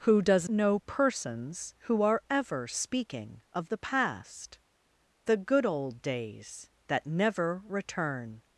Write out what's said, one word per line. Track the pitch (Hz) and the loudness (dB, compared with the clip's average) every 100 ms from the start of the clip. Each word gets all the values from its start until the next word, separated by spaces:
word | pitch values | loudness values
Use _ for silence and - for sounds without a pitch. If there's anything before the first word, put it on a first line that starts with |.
Who | - 214 | 6 6
does | 196 190 175 | 6 4 4
know | 214 208 202 | 2 4 2
persons | - - 269 - 131 117 123 175 - _ | -2 2 2 2 -8 -8 -8 -10 -14 _
who | - 220 | -2 2
are | 208 220 _ | 4 2 _
ever | 277 262 139 120 | -2 0 -6 -4
speaking | - - 254 226 123 110 110 _ | -6 -4 -4 -4 -8 -10 -16 _
of | 180 165 | -8 -4
the | 156 | -6
past, | - 262 226 101 - - - - _ _ _ _ _ _ - | -2 0 0 -4 -12 -18 -18 -20 _ _ _ _ _ _ 0
the | 220 | 0
good | 185 277 233 | 4 2 2
old | 151 135 120 | -2 -4 -6
days | 147 123 113 107 104 - - _ - | -4 -4 -6 -12 -16 -18 -20 _ -2
that | 139 | -2
never | 143 165 220 196 170 180 208 | 0 0 0 2 -2 -4 -6
return? | 196 - - 156 131 117 113 _ | -8 -6 -4 -2 -2 -8 -14 _